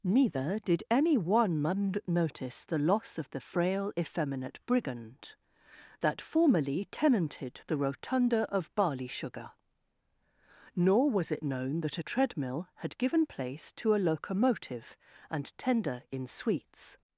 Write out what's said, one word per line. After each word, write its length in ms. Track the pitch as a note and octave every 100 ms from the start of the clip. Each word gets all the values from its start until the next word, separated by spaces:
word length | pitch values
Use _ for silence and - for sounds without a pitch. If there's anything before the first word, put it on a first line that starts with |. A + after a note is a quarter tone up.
Neither 540 | F3+ A3+ A#3+ C3+ C#3 G#3+
did 260 | - E3+ -
any 260 | B3 D#4+
one 760 | C#4 E3 A3 G#3 D#3 D3 G3 G3+ F#3+ -
notice 560 | E3+ D#3+ - C3+ -
the 160 | - D#3
loss 400 | D3+ G#3+ - -
of 100 | D3
the 120 | C3+
frail 520 | - F3 F3+ G3 G3
effeminate 640 | - E3 - C#3+ C3+ C3 -
brigand, 680 | - B3 - A#2+ A2+ B2+ - - _ _ _ - - -
that 200 | D#3 -
formerly 680 | - D#4+ E4 F#3 C#3 C#3+ G#3
tenanted 720 | - D4+ A3+ D#3+ - B2+ - -
the 100 | D3
rotunda 760 | C#3 - - C4 B3 A3+ A3
of 220 | G3 D#3+
barley 320 | - F3+ C3
sugar; 460 | B2 - C3 B2 A2 _ _ _ _ _ _ _ _ _ _ - -
nor 320 | - F3 G3+ C#4+
was 240 | G#3 D#3+
it 120 | D#3+
known 380 | D3+ C3 C3 D#3+
that 180 | D#3 -
a 40 |
treadmill 680 | - - C4+ - C3 C3 F3+
had 220 | _ D#3 -
given 280 | B3+ E4
place 480 | D#4+ - B2+ D3 -
to 200 | - A3
a 60 | G#3
locomotive 1000 | F3+ D#3+ - F#3+ B3+ G#3+ - B2 - - _ - -
and 220 | C#3+ C#3 -
tender 460 | - A#3 D#3+ B2 _
in 140 | C3 B2+
sweets. 680 | - - F3 _ - - - _